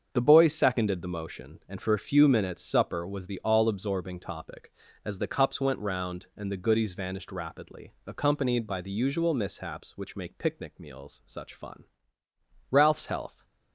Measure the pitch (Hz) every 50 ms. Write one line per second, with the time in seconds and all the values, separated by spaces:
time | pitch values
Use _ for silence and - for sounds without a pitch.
0 | _ _ _ 123 120 139 151 160 170 156 - - 151 131 - - 110 101 98 90
1 | 82 90 87 82 80 80 - - 64 71 92 - _ - 95 98 - 113 107 101
2 | - - 139 143 151 143 123 110 98 92 90 - - - - 127 110 _ 92 85
3 | 85 95 98 98 92 90 101 - - 110 110 110 110 113 107 95 - 104 95 95
4 | 87 92 90 90 - - 85 80 - - - - - - _ _ - - _ _
5 | _ 107 101 92 101 - - - 135 - - - 135 135 131 - 104 101 92 92
6 | 92 90 90 90 - _ _ - 104 98 98 95 92 113 110 113 110 104 90 95
7 | 95 92 95 95 - - 95 90 85 82 - - 85 - 80 78 78 - _ _
8 | _ - - - - 147 151 147 139 127 123 120 113 104 98 92 87 98 98 107
9 | 123 139 143 165 165 170 156 123 104 92 - - 92 85 76 78 - - - -
10 | 98 - - 98 92 85 _ _ - - - _ - 85 _ - 85 73 65 67
11 | 69 76 - - _ - - - - - - - - 60 50 - - _ _ _
12 | _ _ _ _ _ _ _ _ _ _ _ - _ _ 127 139 147 156 151 -
13 | - - 95 71 57 - _ _ _ _ _ _ _ _